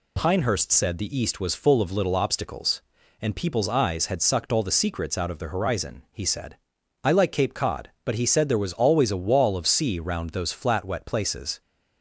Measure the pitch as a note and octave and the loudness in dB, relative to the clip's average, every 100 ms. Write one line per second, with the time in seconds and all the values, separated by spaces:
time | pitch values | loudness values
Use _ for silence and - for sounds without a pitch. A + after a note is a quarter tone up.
0 | _ - D#3+ F#3+ A#2+ G2 - - F#2+ E2+ | _ -2 2 2 2 0 2 2 2 -2
1 | G2+ C3 A2 - F2+ - D3 C3 F2+ G2 | -4 -2 -2 -2 -4 2 4 4 4 0
2 | F#2 F2+ G#2 - G2+ - - - _ _ | 0 0 0 -2 -6 -6 -4 -4 _ _
3 | _ _ A2 - E3 B2 G2 B2 A2 E2 | _ _ -4 -2 -2 0 0 0 0 -2
4 | - F2+ - B2 - A2+ F#2+ - G#3 - | -4 -2 0 0 0 -2 0 0 0 -2
5 | D#2 - F2 D#2+ D#2+ F#2 A2 G#2+ D2+ - | -4 -2 -4 -4 -4 -2 0 -2 -4 -12
6 | - - F#2 - - - _ _ _ _ | -16 -6 -4 -4 -8 -18 _ _ _ _
7 | C3+ F3+ F3+ - C3 - B2+ C2+ - _ | 2 4 4 2 -2 0 -2 -2 -10 _
8 | - A2+ A#2+ D#3 D3+ A2+ G2 F2+ B2 D#3+ | -4 -2 2 2 2 0 0 2 4 6
9 | A#2 F#2+ F#2+ C3+ A#2+ F#2 E2+ - D3 F2 | 4 0 2 4 4 2 0 0 0 -2
10 | E2 E2+ E2 F#2+ E2+ - B2 A2 F#2+ F2 | -2 -4 -2 -4 -4 -2 0 0 -2 -8
11 | - A#2 G2 A#1+ C#2 - _ _ _ _ | -4 -2 -2 -6 -8 -10 _ _ _ _